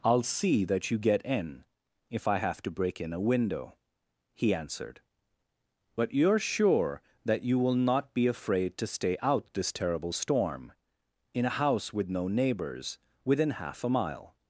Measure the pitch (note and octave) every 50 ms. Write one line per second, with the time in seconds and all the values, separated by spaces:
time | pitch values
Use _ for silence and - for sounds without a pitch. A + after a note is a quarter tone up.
0 | - A2+ A#2+ B2 A#2+ - - - - G3 D3 A2 F#2+ F2 G2 F#2+ - - A#2 G#2+
1 | G#2 A2+ G#2 G2+ - B2+ C3+ A2 E2+ D#2+ C2+ B1+ - _ _ _ _ _ _ _
2 | _ _ A#2+ A2+ - G#2+ G2+ F#2 G#2+ F#2 D#2+ - - G2+ D#2+ - F#2 F#2 - -
3 | E2+ D#2+ E2 F2 G2+ A#2 B2+ B2 A#2 G2+ E2+ C#2 B1+ - - _ _ _ _ _
4 | _ _ _ _ _ _ _ - B2+ A2 F#2+ E2 D#2 D2 - - A#1 A1+ - -
5 | _ _ _ _ _ _ _ _ _ _ _ _ _ _ _ _ _ _ _ -
6 | A#2 A2+ A#2+ C#3 D3+ F#3 G#3+ G#3+ - - - - G#3+ G3 D#3 G#2+ E2+ D2 C#2+ -
7 | _ _ _ _ _ A2 A2 G#2+ - B2 B2+ B2+ B2 B2+ B2+ B2+ B2+ B2 B2+ C#3
8 | C#3 _ _ B2 A#2+ A#2+ A#2+ - - - G2+ F#2 F#2 F2+ - - A2+ G2+ - -
9 | - F#2 F2+ - - C3+ C#3+ A2+ - _ - G2 F#2 - - - G2 F2 E2+ D#2
10 | D#2 F2 E2+ - - - D3 B2+ G2+ E2 C#2+ C2 C2 E2+ - _ _ _ _ _
11 | _ _ _ _ _ _ _ B2 A#2+ B2 - - D3 D3 B2+ G#2 - - - G#2
12 | F#2+ F2+ F#2 F2+ F2+ F#2 G2+ A#2+ C3 C3+ B2 F2+ E2+ C#2+ B1+ B1+ C2 - - _
13 | _ _ _ _ _ C3 C3+ C#3 D#3 D#3 - - E2 D2+ - - - A#2+ C3 B2
14 | G2+ D#2+ C#2 - G#1+ - _ _ _